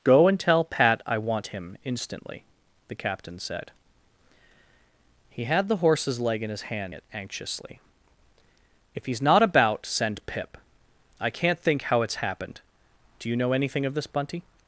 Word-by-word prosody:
"Go 135 +6 +9
and 195 0 +3
tell 165 -2 +5
Pat 115 -8 +4
I 115 -2 -1
want 110 -1 -3
him 95 -1 -10
instantly," 125 -3 -7 0.4
the - - -10
Captain 85 +1 -6
said. 95 - -8 1.6
He 120 - -9
had 165 +10 +2
the 225 - +1
horse's 155 -7 +2
leg 115 -2 -1
in 110 - -5
his 105 -1 -7
hand 100 -5 -7
it - - -15
anxiously. 100 -2 -8 1.1
"If - - -10
he's 130 0 -4
not 180 +9 +7
about, 145 - +4
send 110 -3 -1
Pip. - - -8 0.6
I - - -1
can't 175 0 +1
think 150 -5 +1
how 120 -1 +2
it's 115 - -3
happened - - -6 0.6
do 115 - -8
you 120 - -1
know 125 +1 +1
anything 140 +1 0
of 135 +1 -3
this, 150 -1 -3
Bunty?" 145 +4 -5
125 Hz, 165 wpm, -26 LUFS, 110-160 Hz, 1.6 s, Go